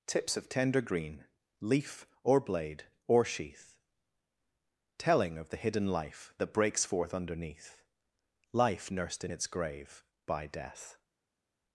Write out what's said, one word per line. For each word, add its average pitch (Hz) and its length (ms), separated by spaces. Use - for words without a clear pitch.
Tips - 280
of 104 140
tender 131 320
green, 80 440
Leaf, 131 480
or 135 160
blade, 80 460
or 117 160
sheath; - 560
Telling 104 400
of 80 120
the - 80
hidden 104 300
life 80 500
That 95 160
breaks 107 320
forth 87 280
underneath, 85 720
Life 113 400
nursed 90 340
in 90 80
its 87 180
grave 73 560
by 76 220
Death. - 500